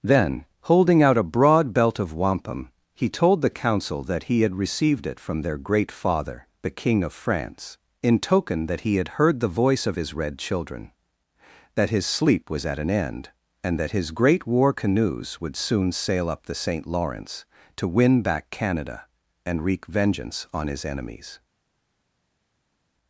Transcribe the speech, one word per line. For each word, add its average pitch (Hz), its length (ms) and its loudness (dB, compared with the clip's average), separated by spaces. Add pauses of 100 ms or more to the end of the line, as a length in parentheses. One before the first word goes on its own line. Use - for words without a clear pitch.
Then, 92 420 2 (160)
holding 170 420 6
out 135 140 6
a 110 60 2
broad 135 500 4
belt 117 260 2
of 85 140 -4
wampum, 78 580 -2 (220)
he 127 160 -2
told 175 320 2
the 131 80 2
council 95 540 -2
that 80 200 -4
he 120 180 2
had 95 140 0
received 131 500 0
it 67 140 -6
from 80 220 -4
their 76 160 -2
great 98 340 0
father 73 540 -4 (160)
the 95 80 -4
King 107 340 0
of 78 100 -4
France, - 640 -6 (240)
in 120 180 4
token 95 460 0
that 85 160 -4
he 104 140 0
had 92 140 0
heard 147 300 2
the 113 80 0
voice 123 380 2
of 92 100 -2
his 78 180 -4
red 73 240 -4
children; 71 540 -6 (840)
that 101 160 2
his 101 160 0
sleep 127 440 2
was 73 140 -4
at 73 160 -4
an 78 100 -2
end; 69 380 -2 (340)
and 87 160 -2
that 78 140 -2
his 85 200 -2
great 135 340 2
war 127 260 2
canoes 98 720 -2
would 82 140 -6
soon 95 360 0
sail 90 380 -2
up - 160 -8
the - 100 -8
Saint 85 300 -4
Lawrence, 78 600 -6 (320)
to 101 100 -4
win 123 340 4
back 85 280 -4
Canada, 80 560 -6 (400)
and 82 180 -2
wreak 92 220 -2
vengeance 90 640 -2
on 78 160 -4
his 69 160 -6
enemies. 64 560 -10 (1700)